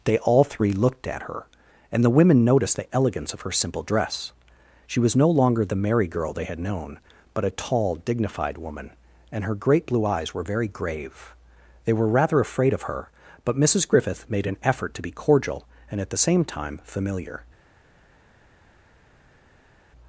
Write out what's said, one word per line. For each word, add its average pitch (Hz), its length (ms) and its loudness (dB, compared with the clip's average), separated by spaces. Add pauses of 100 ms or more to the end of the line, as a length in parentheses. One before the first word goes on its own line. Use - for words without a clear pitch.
They 110 160 2
all 123 240 4
three 104 280 0
looked 110 340 0
at - 180 -8
her, - 240 -12 (440)
and 117 120 2
the 120 60 6
women 139 340 6
noticed 120 320 4
the - 180 -10
elegance 127 400 -2
of 104 80 -14
her 95 100 -8
simple 85 320 -4
dress. - 480 -4 (560)
She - 120 -2
was 117 160 2
no 143 140 6
longer 127 340 2
the 98 120 -2
merry 104 320 0
girl 80 260 -6
they - 120 -6
had 87 140 -10
known, 85 400 -6 (340)
but 104 120 -2
a 95 60 0
tall, 104 460 -2
dignified 95 600 -4
woman, 76 340 -12 (400)
and 104 140 -6
her 107 100 -2
great 139 300 2
blue 117 200 0
eyes 85 280 -2
were 90 100 -6
very 107 240 -4
grave. 78 680 -8 (520)
They 113 80 2
were 110 140 2
rather 139 320 2
afraid 127 340 0
of - 100 -6
her; - 280 -10 (340)
but 120 100 0
Missus 147 300 2
Griffith - 420 2
made 101 200 -2
an 98 160 -4
effort 127 320 0
to 85 80 -10
be 90 80 -8
cordial - 560 2 (240)
and 101 100 -4
at 95 80 -6
the - 80 -4
same 170 280 2
time 76 380 -10
familiar. 95 600 -6 (2750)